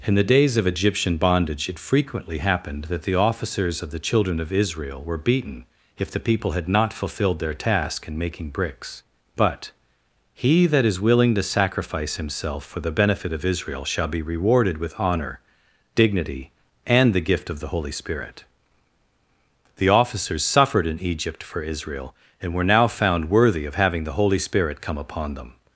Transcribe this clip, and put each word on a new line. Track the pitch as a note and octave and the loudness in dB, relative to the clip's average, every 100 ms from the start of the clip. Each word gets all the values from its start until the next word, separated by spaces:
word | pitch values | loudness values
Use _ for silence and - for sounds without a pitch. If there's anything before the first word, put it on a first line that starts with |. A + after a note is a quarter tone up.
| - | 2
In | |
the | G2 | 2
days | G2 C3 C#3+ A#2 | 6 4 6 2
of | |
Egyptian | F#2 E2+ G2+ F#2 F#2+ E2 | 0 2 0 2 -2 2
bondage | F#2 F2+ D#2+ D2+ - | 4 4 2 -4 -6
it | F2 | -8
frequently | - C#3 C#3 G#2+ - D#2+ | 0 0 0 -8 -6 -4
happened | F#2+ F2+ - D2 | 0 0 -2 -8
that | D2+ E2+ | -6 -4
the | G2 | 0
officers | F#2 G#2+ A2 A2+ - F2+ E2 | 2 2 0 -6 -2 -2 -4
of | D#2 | -6
the | D#2+ | -8
children | - A2+ F#2 D#2+ | 0 0 2 -2
of | D#2+ | -2
Israel | F#2+ G2+ D#2+ C#2+ C2+ | 0 0 -4 -8 -8
were | D#2 E2 | -8 -4
beaten | - B2+ C#2+ B1 - _ _ - | 0 -2 -4 -14 -16 _ _ -8
if | G2 | -6
the | - | -4
people | - A2+ F#2 | -2 0 0
had | D#2+ E2+ | -2 0
not | G2+ A2 | 2 0
fulfilled | - F#2 - G2+ E2 | -4 -8 -2 -2 0
their | D#2+ | -4
task | D2+ A#2 G2 D2 - - | -4 -2 0 -2 -8 -8
in | D#2 | -6
making | E2+ - D#2+ | -6 -6 -8
bricks, | D2 F2 - - - _ _ _ | -4 -4 -6 -16 -16 _ _ _
but | - G2+ - - _ _ _ _ _ _ | 0 0 0 -16 _ _ _ _ _ _
"he | - B2+ E3+ | -4 2 4
that | F3 D3 A2+ | 4 4 2
is | F2+ | 2
willing | G#2+ A#2+ B2 | 4 6 4
to | G#2 | 2
sacrifice | F2+ - G2 - F2 D#2+ D2+ | 0 2 2 0 -4 -4 -4
himself | - D#2 - D#2+ C#2+ | -6 -6 -6 -6 -6
for | - - | -8 -6
the | D#2+ D#2+ | -4 2
benefit | G#2 G2 F2 | 2 2 -4
of | D#2 | -2
Israel | F2+ F2 - C#2+ | -2 -2 -4 -8
shall | C#2 - D#2+ | -6 -4 -2
be | E2 | -2
rewarded | D#2+ E2 G2 B2+ G#2 D#2 | -4 0 2 4 4 0
with | E2 - | -6 -2
honor, | F#2+ F2 C2+ - _ _ _ _ _ | 0 0 -4 -10 _ _ _ _ _
dignity, | - A2+ G2 D2 C2+ C2+ _ _ _ - | 4 4 4 -4 -8 -12 _ _ _ 2
and | A#2+ C3 | 4 6
the | F#2 | 4
gift | D#2+ E2+ - | 2 0 -2
of | D2+ | -8
the | D#2 | -4
Holy | F2 D2 | -4 -4
Spirit." | - - D2+ A#1+ - _ _ _ _ _ _ _ _ _ _ _ _ _ - | -8 -8 -8 -8 -16 _ _ _ _ _ _ _ _ _ _ _ _ _ 0
The | F#2+ | 4
officers | G#2+ B2 G2+ - - | 6 4 -2 -6 -4
suffered | - C#3+ C3+ G#2+ E2 | 2 4 4 2 0
in | D#2 | -2
Egypt | F2+ D#2+ E2 D2+ | -4 -4 -6 -8
for | - E2+ | -10 -8
Israel, | D#2 D2+ - C#2 C2 _ _ _ | -6 -6 -6 -8 -10 _ _ _
and | F2+ | -4
were | F2 | 0
now | F2+ G#2+ A#2 | 4 6 4
found | - G2+ E2+ D#2 | 2 2 2 2
worthy | G#2 A#2+ E2+ D2 | 4 4 2 -4
of | |
having | D#2 F#2+ E2+ | 0 2 2
the | D#2 D2 | -4 0
Holy | G#2 F#2+ | 2 0
Spirit | - G2+ D#2+ D2 | 0 0 -2 -4
come | - D2+ | -6 -6
upon | D2 E2 D2+ | -6 -8 -8
them. | C#2 A#1+ _ _ | -8 -14 _ _